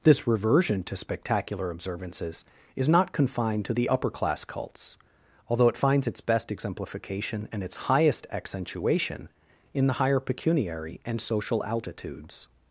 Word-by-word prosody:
This 150 -3 +7
reversion 110 - +3
to - - -4
spectacular 95 -2 -1
observances 85 -1 -2 0.3
is 130 +2 +1
not 175 +3 +5
confined 120 -7 -1
to 120 - -1
the 120 +1 0
upper 130 0 +1
class - - -1
cults, - - -3 0.5
although 120 +1 +5
it - - +1
finds 135 0 +3
its - - -3
best 115 -1 +2
exemplification 105 +1 -5
and 105 -3 -5
its 90 - -1
highest - - +4
accentuation 95 -2 -1 0.4
in 135 -1 +2
the 130 - +1
higher 135 0 +2
pecuniary 115 - -2
and 115 -1 -3
social 110 0 +2
altitudes. 115 +1 -7
115 Hz, 140 wpm, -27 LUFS, 100-135 Hz, 0.5 s, This